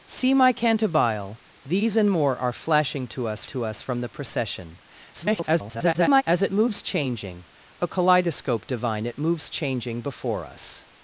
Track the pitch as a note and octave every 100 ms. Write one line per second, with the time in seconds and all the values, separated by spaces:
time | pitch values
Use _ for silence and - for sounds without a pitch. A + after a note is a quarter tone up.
0 | - - B3+ C4+ B3+ B3 A#3 A3 G#3+ D#3
1 | A#2+ G#2+ G2 A2+ - - C3 F#3+ A3 G3+
2 | G#3 F3+ C#3+ B2+ B2+ - - D3+ D3 C#3
3 | B2+ - A2+ G#2+ - C3 A2+ G#2+ - B2
4 | A#2+ - C#3 C3+ A2+ - E2+ F2 - -
5 | - - E3 A3 E3 E3 G#2 - E3+ E3
6 | F3+ C4+ - E3+ G3 G3 A3+ G3+ - F3
7 | C3+ A#2 G2 F2 F2 - - - F3 -
8 | F3+ F3+ F3 - - A#2 - B2 A#2 G#2+
9 | A2+ C3 D#3+ E3 - - C#3+ C3 A#2+ A#2
10 | C3 - B2+ G2+ D2+ - - - - -